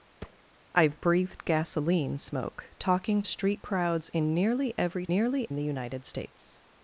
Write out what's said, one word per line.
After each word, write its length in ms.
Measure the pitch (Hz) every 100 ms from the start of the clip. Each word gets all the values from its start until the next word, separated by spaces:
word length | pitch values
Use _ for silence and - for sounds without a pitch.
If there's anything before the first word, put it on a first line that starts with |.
| _ _ - - - _ _
I've 280 | - 156 -
breathed 420 | 175 175 185 -
gasoline 720 | - 156 160 160 147 180 135 139
smoke 540 | - 135 113 - - -
talking 440 | - 185 - 208
street 380 | 202 - 196 202
crowds 480 | - 190 175 165 -
in 220 | 165 156
nearly 400 | 165 202 247 269 -
every 300 | 180 180 180
nearly 400 | 180 233 269 233
in 80 | 143
the 80 |
United 400 | 147 139 123 131
States. 560 | - - - - - - - -